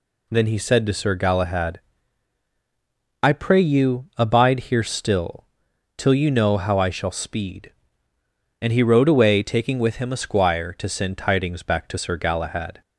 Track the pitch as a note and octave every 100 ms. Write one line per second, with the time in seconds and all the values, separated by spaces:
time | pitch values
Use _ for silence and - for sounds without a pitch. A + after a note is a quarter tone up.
0 | _ _ _ A2+ A2 G#2+ - A#2+ G#2 F#2+
1 | G#2+ F#2 F#2 F#2 F2 F2+ E2 F2 _ _
2 | _ _ _ _ _ _ _ _ _ _
3 | _ _ C#3 D3 - F#3+ E3+ C#3 C3+ B2
4 | C3 - A2+ A#2+ B2+ C3 - A#2 G#2+ -
5 | - F#2+ E2 - _ _ _ _ _ -
6 | C#3 C3+ D3+ B2 G#2 G#2 F#2+ G2 F#2+ -
7 | F#2+ - - A2+ G2 F#2 - _ _ _
8 | _ _ _ _ _ _ A#2 A#2 A#2 A#2
9 | C#3+ C#3 A2 G2+ G#2 A#2 A#2 C3 A2+ -
10 | B2 B2+ - G2+ F2+ E2 E2+ - G2 -
11 | F#2+ F#2+ - F#2+ F#2 F2 - E2 - F#2
12 | - E2+ E2+ E2 D#2+ F2 D#2+ - _